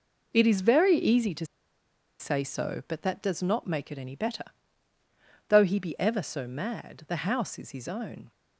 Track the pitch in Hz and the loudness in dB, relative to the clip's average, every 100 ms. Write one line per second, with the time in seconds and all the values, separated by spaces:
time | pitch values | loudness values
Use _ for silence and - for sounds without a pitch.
0 | _ _ _ 226 226 196 190 269 392 320 | _ _ _ 4 4 4 4 4 6 4
1 | - 240 226 156 160 _ _ _ _ _ | 4 2 0 -4 -8 _ _ _ _ _
2 | _ _ - 143 139 - 139 127 - 160 | _ _ -2 -2 -2 -4 -6 -6 -8 -4
3 | 190 185 202 175 180 214 - 156 - 139 | -4 -2 -4 -2 0 0 -2 -6 -4 -10
4 | 131 139 226 - - _ _ _ _ _ | -10 -4 -4 -4 -14 _ _ _ _ _
5 | _ _ _ _ _ 214 190 196 175 - | _ _ _ _ _ 6 6 2 -4 0
6 | 185 233 - 147 123 131 202 185 - - | 0 0 -4 -6 -6 -6 -6 -8 -12 -18
7 | - 170 175 254 190 - 135 135 120 208 | -6 -4 -2 -2 -4 -8 -12 -10 -8 -8
8 | 196 113 120 _ _ | -8 -10 -16 _ _